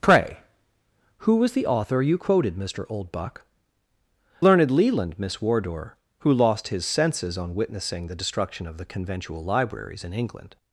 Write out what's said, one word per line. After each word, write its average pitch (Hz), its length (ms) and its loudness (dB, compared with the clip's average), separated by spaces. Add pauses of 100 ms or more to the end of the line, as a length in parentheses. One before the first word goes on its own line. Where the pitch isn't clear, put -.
"Pray, 127 380 6 (800)
who 220 160 4
was 233 180 2
the - 140 0
author 123 340 0
you 151 160 2
quoted, 147 400 2
Mister 98 340 -8
Oldbuck?" 95 540 -8 (960)
"Learned 175 320 6
Leland, 135 480 2
Miss - 220 -6
Wardour, 101 560 -2 (220)
who 147 120 2
lost 117 380 2
his 92 160 -4
senses 92 520 -2
on 87 160 -6
witnessing 90 540 -6
the 85 80 -8
destruction 87 500 -6
of 80 120 -12
the 90 80 -10
conventual 90 580 -8
libraries 98 640 -4
in 87 80 -10
England." 113 420 -8 (160)